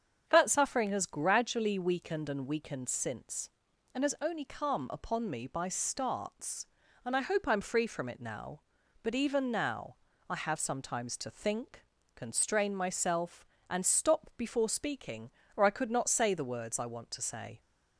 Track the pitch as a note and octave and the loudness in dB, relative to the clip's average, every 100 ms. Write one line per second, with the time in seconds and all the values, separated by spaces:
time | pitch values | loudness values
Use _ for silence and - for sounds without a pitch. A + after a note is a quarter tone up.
0 | _ _ _ E4 B3+ - C#4 B3+ G#3 G3 | _ _ _ 8 8 4 4 2 0 0
1 | F3+ D3 E3 G#3+ A#3+ A#3+ G#3+ G3 F3+ F3 | -2 0 4 4 4 0 0 2 2 0
2 | - D#3 D3 C#3 C3 D3+ - C#3 B2 - | -2 -4 -2 -4 -2 -4 -4 -8 -4 -2
3 | E3 A2+ - - - _ _ _ _ B3+ | -2 -4 -8 -8 -8 _ _ _ _ -2
4 | C#4+ - D4+ E4 C#4 - D4 A3 B2+ - | 0 0 -2 -4 -8 -4 0 0 -2 -8
5 | - A#3 A3+ A#2+ B2+ E3+ F#3 - - - | -4 -2 -2 -4 -6 -4 -4 -2 -4 -2
6 | B3+ A#2+ - _ - - - _ _ _ | -2 -2 -4 _ -10 -10 -12 _ _ _
7 | B3 C4 B3+ G4 - G#3+ - A#3 A#3 - | -2 -2 0 0 2 0 2 0 0 -4
8 | B2 - A#2 A2 B2+ C#3+ _ _ _ _ | -6 -6 -8 -8 -10 -12 _ _ _ _
9 | A3+ B3 C#4 C#4 C4 A3 C#3 G#2+ - - | -2 0 2 2 0 0 0 -2 -8 -16
10 | _ _ - F3 - D#3 - C3+ - B2 | _ _ -8 -6 -2 -2 -2 -4 -4 -6
11 | A#2+ - - - G#3 G#3+ C4 - _ _ | -4 -8 -10 -4 -2 -2 -6 -16 _ _
12 | _ - - - - G#3+ G#3 G3 F#3 - | _ -12 -6 -2 0 2 2 0 -2 0
13 | F#3 E3+ F3 - - _ _ F3+ F#3 - | 0 0 -2 -8 -20 _ _ 0 2 4
14 | - D#4 - - A#3 A#3+ A3 - D4 C#4 | 4 2 0 -8 -2 0 0 0 -2 -4
15 | - A2+ A2+ _ _ - G3+ - B3 A#3+ | -8 -8 -10 _ _ 4 4 4 0 2
16 | - - A3+ F3 B2+ A#2+ A2+ - A#2+ A#2 | 2 4 4 2 -2 -4 -4 -4 -4 -6
17 | - - - A2+ G#2+ A2 _ _ _ | -10 -6 -6 -6 -10 -14 _ _ _